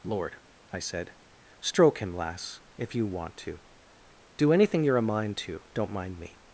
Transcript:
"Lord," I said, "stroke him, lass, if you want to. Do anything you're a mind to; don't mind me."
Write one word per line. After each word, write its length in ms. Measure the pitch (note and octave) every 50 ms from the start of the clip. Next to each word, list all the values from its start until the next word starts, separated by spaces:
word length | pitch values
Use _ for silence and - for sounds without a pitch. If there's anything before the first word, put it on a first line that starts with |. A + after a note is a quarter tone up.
| -
"Lord," 340 | - A2 G2 E2+ D#2 - - - - - - - - -
I 60 | F2+
said, 340 | - - - E2+ F2 - - - - - - - - - - -
"stroke 420 | - - - - F3 D3+ - -
him, 140 | A2+ F#2 F2
lass, 440 | F2 E2+ E2 F2 F#2 - - - - - - -
if 200 | - A#2+ - -
you 100 | A#2+ A2
want 320 | G2+ F2+ F2 E2 E2 -
to. 220 | - - E2+ D#2+ - - - - - _ - - - - - - - - - -
Do 160 | - D3+ D3 D#3+
anything 320 | F#3 G#3+ G3+ - E3 D3+
you're 100 | C#3 C3
a 60 | B2
mind 340 | A2+ A2 G#2+ G#2+ G#2+ G#2 G2+
to; 220 | - - - E2 D#2+ - - -
don't 180 | A#2 G#2+ G2
mind 260 | G2+ G2 F2+ F#2+ F#2
me." 200 | E2+ E2 - - - - -